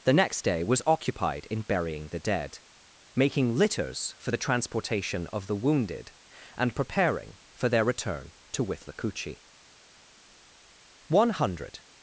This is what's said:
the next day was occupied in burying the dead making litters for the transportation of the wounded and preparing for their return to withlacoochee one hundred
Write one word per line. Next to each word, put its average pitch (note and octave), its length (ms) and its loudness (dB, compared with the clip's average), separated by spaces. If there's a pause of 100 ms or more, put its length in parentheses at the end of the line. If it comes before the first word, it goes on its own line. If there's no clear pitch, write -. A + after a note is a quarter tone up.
the C3 100 6
next E3 280 4
day E2+ 220 2
was A2+ 240 2
occupied E2+ 640 0
in A2 100 -2
burying E2 480 -2
the F2 100 -4
dead D#2+ 400 -2 (560)
making C3 400 2
litters G#2+ 640 0
for - 140 -4
the A2 80 0
transportation A2 960 -2
of G2 160 -6
the G#2 80 0
wounded A#2 560 0 (440)
and B2 180 0
preparing B2+ 640 0 (160)
for - 160 -2
their A2+ 160 4
return E2+ 460 -2 (220)
to B2+ 120 -2
withlacoochee - 760 -6 (1700)
one G#3+ 220 6
hundred F#2+ 500 -4 (220)